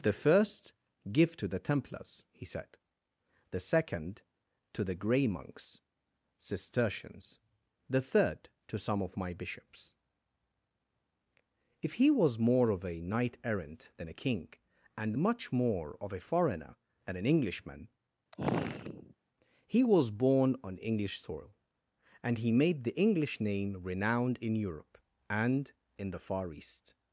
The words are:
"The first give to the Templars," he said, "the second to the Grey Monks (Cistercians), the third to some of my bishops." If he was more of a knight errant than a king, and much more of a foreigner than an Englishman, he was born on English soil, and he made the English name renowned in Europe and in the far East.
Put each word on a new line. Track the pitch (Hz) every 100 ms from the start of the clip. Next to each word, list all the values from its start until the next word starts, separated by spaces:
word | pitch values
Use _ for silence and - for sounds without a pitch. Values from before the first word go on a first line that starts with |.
"The | 107
first | - 147 185 214 - - _ _ _ 101
give | 120 165 -
to | 95
the | 90
Templars," | - 143 - - - - -
he | _
said, | - - - _ _ _ _ _ _ _ _
"the | 92
second | - 160 160 90 80 104 _ _ _ _ _
to | -
the | 95
Grey | 90 101 127 131
Monks | 82 - - - - _ _ _ _ _ _
(Cistercians), | - 101 - - 113 - - - - - _ _ _ _ _
the | 131
third | 131 214 131 78 - _ -
to | 107
some | - 104
of | 92
my | - 90
bishops." | 87 92 - _ - - _ _ _ _ _ _ _ _ _ _ _ _ _ _ _ _ _ _ _
If | 151
he | - 277
was | 285 160 113
more | 113 127 117
of | 95
a | 90 85
knight | 87 113 123 -
errant | 120 104 73 78 - -
than | 82
a | 80
king, | 139 107 76 - _ _ _ -
and | 110 113
much | 196 240 -
more | 123 123 95 76 -
of | 101
a | 95
foreigner | - 170 165 87 71 - _ _
than | - 92
an |
Englishman, | 110 160 107 - - 71 87 _ _ _ _ - - - 55 - - - - - _ _ _ _ _
he | 220
was | 254 190 120
born | 104 131 135 131 127
on | 98 92
English | 113 110 101 -
soil, | - 78 - _ _ _ _ _ _ -
and | 120 113
he | 117
made | 117 165 156 117
the | 151
English | 208 180 147 -
name | 107 101 98 95
renowned | 90 92 104 120 123 120
in | 117 110
Europe | 101 76 - - _ _ _
and | 104 117 135 139 _ _ -
in | 98
the | 90
far | - 95 92
East. | 76 - - - _ _